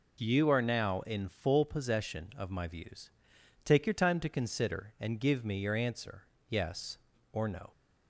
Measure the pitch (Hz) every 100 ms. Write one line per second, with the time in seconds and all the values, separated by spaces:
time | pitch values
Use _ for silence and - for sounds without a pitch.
0 | _ - 110 131 156 135 117 117 104 95
1 | - 107 95 - 139 143 147 156 127 110
2 | - 85 82 - 95 92 85 82 80 -
3 | - _ _ - - _ - 147 - -
4 | 180 175 156 - 117 - 113 - 104 _
5 | 110 113 131 135 110 98 101 107 120 113
6 | - 98 _ _ _ 107 82 87 - -
7 | _ _ _ 110 110 95 95 _ _ _